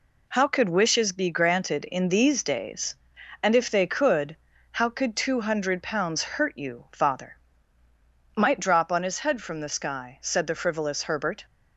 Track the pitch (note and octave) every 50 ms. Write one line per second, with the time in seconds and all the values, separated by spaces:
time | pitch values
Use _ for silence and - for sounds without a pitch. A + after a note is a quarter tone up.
0 | _ _ _ _ _ _ - B3 C#4 D4 - C#4+ A#3+ F3+ E3 F#3 A3 A3+ - A#3
1 | A3 G3 F3+ F#3+ F#3+ F3 D#3 E3 E3+ E3+ F3 F#3+ F#3 - D#3+ D3 - - - F3+
2 | F#3 F3+ F3+ G#3 B3 D4 C#4+ G3+ - - C3+ A2 F#2 - - - - - - _
3 | _ _ _ - - - - _ - G#3+ A3 B3 A#3 - - G3+ F#3 F3+ - -
4 | C#4 C4 F#3 D3+ C#3+ D3 D#3 _ _ _ _ _ _ _ - - A#3 A#3+ A#3 -
5 | C4+ A#3+ G#3+ - - C4+ C4 A#3+ G3+ A3 A3 G#3 F#3 F#3 F#3 F3+ - - A3 G#3+
6 | F#3 E3 D#3+ D#3 - - - - D4+ C#4+ - - C#3+ C3 A#2+ A#2+ - _ - -
7 | D#3 C#3+ C3 B2+ B2 - - _ _ _ _ _ _ _ _ _ _ _ _ _
8 | _ _ _ _ _ _ _ G#3+ G#3 B3+ D4 - F3 F#3+ F3 E3 D#3+ - F3+ F3
9 | F3+ F#3 F3+ - - D4+ D4+ G#3+ - - E3 D#3 D3+ D3 - - - D3+ C#3 C3
10 | B2 B2 B2+ _ - - - F#3 E3 D3+ D#3+ - - F3+ D#3 D#3 D3+ D3 C#3+ -
11 | - - D#3+ C#3+ - D3+ G#3+ - - _ _ _ _ _ _